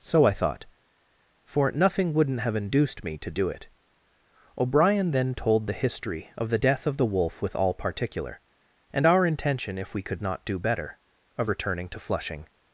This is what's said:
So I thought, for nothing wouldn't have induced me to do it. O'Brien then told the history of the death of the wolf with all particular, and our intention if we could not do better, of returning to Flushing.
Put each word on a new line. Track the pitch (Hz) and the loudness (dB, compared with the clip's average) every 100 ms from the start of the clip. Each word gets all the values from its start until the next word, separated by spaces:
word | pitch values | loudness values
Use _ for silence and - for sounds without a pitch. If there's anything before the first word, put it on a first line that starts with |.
So | - 160 | 2 6
I | 120 | 6
thought, | 95 82 60 - _ _ _ _ _ _ _ | 4 -2 -2 -14 _ _ _ _ _ _ _
for | - 147 139 | -4 0 2
nothing | 147 185 - 180 | 4 2 2 0
wouldn't | 156 139 127 | 2 2 0
have | 117 | 0
induced | 107 101 135 147 - | -2 0 2 2 -2
me | 87 78 | -8 -8
to | - | -6
do | 80 92 | -2 -2
it. | - - _ _ _ _ _ _ _ _ - | -2 -14 _ _ _ _ _ _ _ _ -4
O'Brien | 123 143 185 208 185 | 2 4 4 4 2
then | 135 127 | 0 0
told | 127 113 110 104 | -2 2 2 2
the | |
history | 101 127 - 107 80 - - | -2 -2 -2 -6 -8 -10 -6
of | 113 | -2
the | |
death | 113 131 135 151 | 2 2 2 -2
of | 139 | 0
the | |
wolf | 120 95 82 - | 0 2 0 -2
with | 101 | -4
all | - 92 | 0 0
particular, | - 95 - - 92 65 - _ _ _ _ _ | 0 -4 -4 -6 -4 -8 -12 _ _ _ _ _
and | 135 | 2
our | 160 185 | 4 6
intention | 175 160 147 131 - 95 | 2 0 -2 -2 -4 -6
if | 92 | -6
we | 104 | -6
could | - 90 | -6 -4
not | 101 85 | -4 -4
do | - 92 | -4 -4
better, | 110 117 76 - _ _ _ - | -2 -4 -6 -12 _ _ _ -4
of | 107 | -2
returning | 101 101 87 90 | -2 -2 -4 -6
to | - | -12
Flushing. | - 92 - 78 76 _ _ | -4 -4 -4 -10 -12 _ _